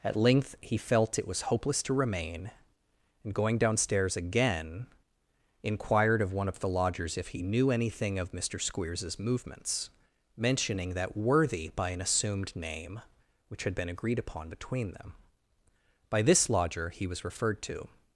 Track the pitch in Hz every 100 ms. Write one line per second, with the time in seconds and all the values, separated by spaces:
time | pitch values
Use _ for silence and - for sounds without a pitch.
0 | 110 107 117 135 - - - 113 - 117
1 | 110 - 98 90 - 117 - - - 135
2 | 127 92 80 82 98 - _ _ _ _
3 | _ _ 107 101 107 113 113 110 - 101
4 | 95 95 87 113 127 82 80 85 127 _
5 | _ _ _ _ _ _ 110 104 - 107
6 | 107 113 98 95 98 - 98 92 92 87
7 | 85 - - - 90 113 135 117 117 -
8 | 107 95 90 90 - 87 - - 85 87
9 | 87 - 104 123 - - - - - _
10 | _ _ _ - 117 131 - 98 90 90
11 | 92 104 110 147 151 85 80 - 92 90
12 | 92 - 107 101 95 - 82 80 80 107
13 | - _ _ _ _ 107 107 92 87 87
14 | 113 120 - 82 78 - - 127 104 -
15 | 85 - - _ _ _ _ _ _ _
16 | _ 107 110 175 - 101 87 85 82 -
17 | 92 87 90 - 110 107 - 85 - -
18 | _